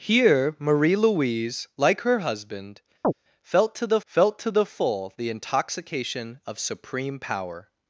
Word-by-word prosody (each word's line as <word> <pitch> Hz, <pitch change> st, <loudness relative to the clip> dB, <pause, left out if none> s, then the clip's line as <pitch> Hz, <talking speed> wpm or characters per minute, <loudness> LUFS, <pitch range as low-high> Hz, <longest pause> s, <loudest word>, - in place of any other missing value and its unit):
Here 155 Hz, -, +5 dB
Marie 150 Hz, +4 st, +3 dB
Louise, 125 Hz, -, +1 dB
like 165 Hz, -, +3 dB
her 245 Hz, -1 st, +4 dB
husband, 105 Hz, -, -7 dB, 0.6 s
felt 220 Hz, +2 st, +2 dB
to 235 Hz, -, -3 dB
the 220 Hz, -1 st, +3 dB
felt 210 Hz, +1 st, +3 dB
to 225 Hz, -, -3 dB
the 210 Hz, -1 st, +3 dB
full 95 Hz, -, -3 dB
the 120 Hz, -1 st, -4 dB
intoxication 130 Hz, 0 st, -4 dB
of 110 Hz, -, -10 dB
supreme 135 Hz, +1 st, -5 dB
power. 90 Hz, -8 st, -7 dB
140 Hz, 135 wpm, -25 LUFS, -, 0.6 s, Here